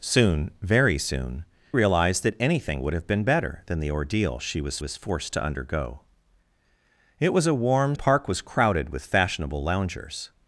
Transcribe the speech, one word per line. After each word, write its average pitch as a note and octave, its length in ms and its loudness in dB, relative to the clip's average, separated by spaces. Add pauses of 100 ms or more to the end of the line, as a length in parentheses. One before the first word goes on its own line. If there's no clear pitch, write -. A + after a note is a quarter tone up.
Soon F2 480 4 (120)
very G#2+ 360 4
soon C2 480 -6 (240)
realized F#2 520 4
that G#2+ 160 0
anything B2 420 -2
would C#2 120 -2
have E2+ 140 -4
been G#2 180 0
better D3 420 -2
than E2+ 120 -2
the D2+ 120 -2
ordeal D2+ 480 -2
she - 220 -6
was C#2+ 180 -6
was D2 180 -8
forced - 400 -6
to - 80 -2
undergo. C#2 600 -6 (1160)
It F3 160 2
was E3+ 140 4
a D3+ 80 4
warm, C3+ 400 2
the C#3+ 100 -4
park C#3 240 2
was F#2+ 140 -2
crowded G2+ 500 2
with C2+ 160 -8
fashionable D#2 560 0
loungers. F2+ 680 -4 (180)